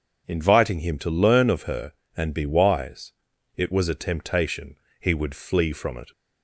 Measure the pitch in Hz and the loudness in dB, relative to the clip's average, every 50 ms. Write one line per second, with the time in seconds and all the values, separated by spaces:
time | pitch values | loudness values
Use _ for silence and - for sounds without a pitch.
0 | _ _ _ _ _ - 87 82 78 95 104 117 113 - 98 80 80 87 78 69 | _ _ _ _ _ -6 -6 0 4 6 6 6 6 4 0 -4 -4 -4 -4 -4
1 | - 85 80 85 98 107 120 127 127 120 90 76 - - 69 58 58 - _ _ | -4 -4 0 4 4 6 6 4 4 2 0 -2 -2 -8 -8 -6 -8 -12 _ _
2 | _ _ _ - 80 78 73 78 73 71 76 85 95 101 92 69 65 - - - | _ _ _ -6 -6 -4 -4 -4 -4 0 2 4 4 4 2 0 -4 -12 -14 -18
3 | - - _ _ _ _ _ _ _ _ _ - 90 - 92 95 90 85 80 - | -20 -20 _ _ _ _ _ _ _ _ _ -6 -4 -2 0 -2 -2 -2 -4 -4
4 | - - 85 85 - - - 87 85 - - - 71 71 71 _ _ _ _ _ | -4 -6 -6 -6 -6 -4 -2 -2 -2 -2 -6 -12 -12 -16 -20 _ _ _ _ _
5 | - 92 85 73 76 71 69 - - - 95 90 85 80 76 - - 76 62 60 | -2 -2 -2 0 -2 -6 -6 -12 -8 -2 0 0 0 0 -4 -6 -8 -10 -10 -10
6 | 60 - _ _ _ _ _ _ | -16 -18 _ _ _ _ _ _